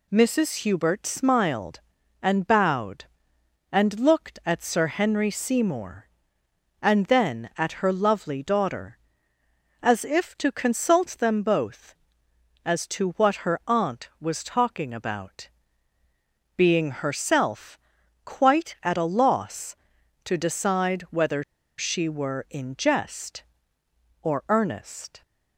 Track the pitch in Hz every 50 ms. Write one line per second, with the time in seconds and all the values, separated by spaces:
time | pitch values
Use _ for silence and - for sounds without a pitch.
0 | _ _ 196 214 233 226 - 302 311 - - - - 214 196 160 - 160 180 -
1 | - - - - - 262 254 240 202 165 131 110 92 78 - - _ _ _ _
2 | _ _ _ _ - 190 196 196 175 - - 208 196 170 143 123 110 95 - -
3 | - _ _ _ _ _ _ _ _ _ _ _ _ _ - 190 208 214 208 208
4 | 247 294 320 311 _ - _ - _ 170 170 - - - - 175 160 156 - -
5 | 202 214 214 208 214 208 - - - - 262 247 226 190 143 117 101 90 95 104
6 | - _ _ _ _ _ _ _ _ _ _ _ _ _ _ _ - 202 214 208
7 | 190 - 254 254 220 156 117 117 117 - _ - 160 156 - - - 190 190 185
8 | 202 208 220 190 - 160 139 135 139 - 202 202 202 175 139 101 92 98 120 _
9 | _ _ _ _ _ _ _ _ _ _ _ _ _ _ _ _ - 233 240 214
10 | - 269 285 339 - - - - - 285 - - - 247 233 - - - 339 349
11 | - - - - 240 226 220 214 190 220 208 160 120 101 - - - - _ _
12 | _ _ _ _ _ _ _ _ _ _ _ _ _ 165 170 170 - - - -
13 | 196 185 165 - 214 202 196 - - 185 170 - _ - 233 233 202 147 117 -
14 | - - _ _ 156 160 156 - - - - 247 247 240 _ - 156 123 117 113
15 | - 113 104 101 95 92 _ - - _ _ _ _ _ _ _ _ _ _ _
16 | _ _ _ _ _ _ _ _ _ _ _ - 180 175 170 165 160 143 127 -
17 | - 147 139 - - - 320 294 208 120 104 - - - - _ _ _ _ _
18 | _ _ _ _ _ - - - 269 262 277 330 330 - - _ - 175 180 175
19 | 165 165 180 226 262 262 175 104 101 101 - - - - - _ _ _ _ _
20 | _ _ _ _ _ - 185 160 165 165 - - - 202 185 185 185 185 185 180
21 | 175 _ - 160 160 151 151 143 147 _ _ _ _ _ _ - - - - 190
22 | 165 160 151 147 143 135 135 135 - _ - 143 131 127 135 - - 294 294 170
23 | - - - - - - _ - _ _ _ _ _ _ _ _ _ _ _ _
24 | _ _ _ _ _ 165 147 131 _ - 208 226 220 170 113 98 - - - -
25 | - - _ - _ _ _ _ _ _ _